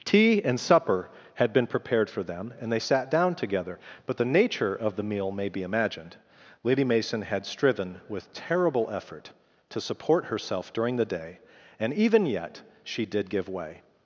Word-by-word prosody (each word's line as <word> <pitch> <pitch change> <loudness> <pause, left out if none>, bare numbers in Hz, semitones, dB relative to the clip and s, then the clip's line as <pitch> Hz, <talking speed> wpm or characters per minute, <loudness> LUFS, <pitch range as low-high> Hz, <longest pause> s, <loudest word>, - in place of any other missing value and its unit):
Tea 215 0 +7
and 125 -1 +1
supper 160 - +4 0.3
had - - +2
been - - +4
prepared - - 0
for - - -5
them, 95 +7 -9
and 115 -2 -6
they 115 - +2
sat 130 +2 +1
down 175 +4 +3
together; 95 - -4 0.3
but - - -4
the 120 - +2
nature 210 - +3
of 110 -3 -3
the 105 - -4
meal 100 -2 -3
may 100 0 -4
be 95 - -6
imagined. 90 -4 -2 0.5
Lady 130 +4 +3
Mason 115 -3 +1
had 100 0 -4
striven 100 -6 0
with - - -9
terrible 165 -9 +1
effort - - -9 0.4
to - - -6
support - - +1
herself 90 -1 -5
during 120 +2 -1
the 115 - +2
day, 85 -1 -8 0.4
and 110 +1 -1
even 225 -1 +5
yet 145 - -4 0.2
she 115 - -4
did 105 -3 -3
give 95 -2 -2
way. 95 -1 -9
115 Hz, 180 wpm, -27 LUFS, 95-135 Hz, 0.5 s, Tea